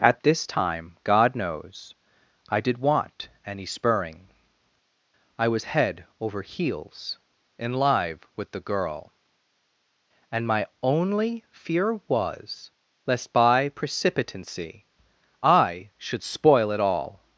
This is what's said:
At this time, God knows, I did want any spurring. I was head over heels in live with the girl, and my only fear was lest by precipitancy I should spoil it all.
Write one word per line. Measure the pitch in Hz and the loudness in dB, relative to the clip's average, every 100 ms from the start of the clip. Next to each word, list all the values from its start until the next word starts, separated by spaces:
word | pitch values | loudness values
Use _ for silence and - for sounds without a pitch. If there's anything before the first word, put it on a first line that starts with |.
At | 117 - | 4 4
this | 147 165 - | 2 2 -2
time, | - 92 82 82 85 | -2 -2 -4 -10 _
God | - 104 127 | 2 4 4
knows, | 127 90 78 87 - - _ _ _ _ _ _ | 0 -4 -6 -10 -20 -20 _ _ _ _ _ _
I | 107 | -2
did | 123 120 | -2 -2
want | 139 151 - - - _ | 0 0 -2 -12 -18 _
any | - 98 95 | -12 -12 -10
spurring. | - 120 107 85 80 95 _ _ _ _ _ _ _ _ _ _ - | -2 0 0 -4 -12 -20 _ _ _ _ _ _ _ _ _ _ -2
I | 117 | 0
was | 113 | 0
head | - 156 113 85 - _ | -2 -2 -2 -4 -18 _
over | 113 101 | -8 -8
heels | - - 160 82 76 - - - _ _ _ - | -10 -6 -4 -4 -10 -16 -14 -16 _ _ _ -10
in | 117 | -6
live | 127 139 120 85 80 - | 0 2 2 0 -8 -14
with | - 101 | -10 -8
the | 98 | -10
girl, | - 101 85 76 - _ _ _ _ _ _ _ _ _ _ _ _ | -4 -2 -2 -6 -14 _ _ _ _ _ _ _ _ _ _ _ _
and | 113 117 | -4 0
my | 107 - _ | -2 -2 _
only | 127 151 185 208 226 233 _ | 0 2 0 0 -2 -6 _
fear | - - 165 202 220 _ | -16 -4 -2 -2 -4 _
was | 123 90 71 - - - _ _ _ - | 0 0 -6 -14 -16 -18 _ _ _ -4
lest | 123 - | -4 0
by | 123 120 123 143 | 4 6 6 2
precipitancy | - 147 - 185 - - 98 87 - 82 - _ _ _ _ _ _ | -4 -8 -2 0 0 -4 -8 -12 -10 -10 -12 _ _ _ _ _ _
I | 143 175 104 87 107 _ | 4 6 4 -2 -14 _
should | - 120 | -8 -6
spoil | - - 156 131 107 | -6 4 6 6 4
it | 104 | 2
all. | 101 87 69 95 _ | 2 0 -4 -12 _